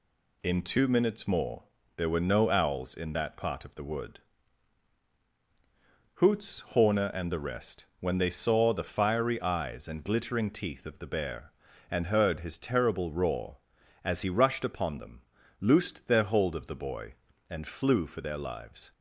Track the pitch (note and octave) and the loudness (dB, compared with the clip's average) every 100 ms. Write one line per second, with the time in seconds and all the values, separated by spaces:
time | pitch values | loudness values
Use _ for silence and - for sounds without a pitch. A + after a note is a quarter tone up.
0 | _ _ _ _ F#2 F2 - B2+ C3+ B2 | _ _ _ _ 0 0 0 2 4 4
1 | A#2 - - F2 B1+ A1+ _ _ _ - | 2 -2 0 0 0 -8 _ _ _ -4
2 | E2 E2+ F2+ G#2 A2 F#2+ D#2 C2+ C2 - | 0 2 4 4 4 4 2 0 -6 -8
3 | D#2+ D#2 D2+ - F2 C2+ - - C#2+ C#2+ | -6 -4 -6 -4 -6 -6 -10 -12 -8 -6
4 | A1+ - _ _ _ _ _ _ _ _ | -8 -16 _ _ _ _ _ _ _ _
5 | _ _ _ _ _ _ _ _ _ _ | _ _ _ _ _ _ _ _ _ _
6 | _ - F3+ G#3 - - - B2 G#2+ G#2 | _ 4 4 4 -4 -10 -2 4 4 4
7 | G2+ F#2 F2 E2+ C#2+ B1 - - - _ | 0 -2 -2 -2 -4 -6 -12 -16 -20 _
8 | F2+ F#2 F2+ - - A2+ A#2 F#2+ - - | -2 2 2 0 2 4 4 2 -4 0
9 | G#2 A#2 A#2 A#2 F2+ F2 C#2 A#1 - D#2+ | 0 0 -2 -2 -2 -2 -4 -8 -8 -8
10 | F#2+ A2+ - A#2 G#2+ - F#2 C#2 - - | -2 -2 0 -2 -2 -4 -8 -6 -12 -12
11 | D2 D#2+ C#2+ A#1 - _ _ - _ F2+ | -6 -4 -4 -6 -14 _ _ -20 _ -4
12 | E2+ A2 G2+ D#2 E2 - - B2 B2 F#2 | 2 4 4 2 -6 -8 -2 2 2 0
13 | E2+ D#2 F2+ C2 G#1+ - _ _ _ _ | -4 0 0 0 -6 -14 _ _ _ _
14 | - F2+ F#2+ F2+ C3 - - - F2+ C#2+ | -2 0 0 4 2 2 -6 -4 -4 -4
15 | G#1+ A#1+ _ _ _ _ G#2 D#3+ F3+ - | -12 -18 _ _ _ _ 4 6 4 -6
16 | - A2+ G2 G#2+ F#2 D#2+ - C#2 C#2 A#1 | 2 2 4 2 2 -2 -8 -8 -6 -8
17 | A1 - _ _ _ E2 D#2 - C3+ A#2 | -10 -18 _ _ _ -8 -8 -2 2 2
18 | D2+ - C#2+ D2+ C2+ A1+ A#1 - - _ | 2 -8 -6 -6 -6 -8 -12 -16 -18 _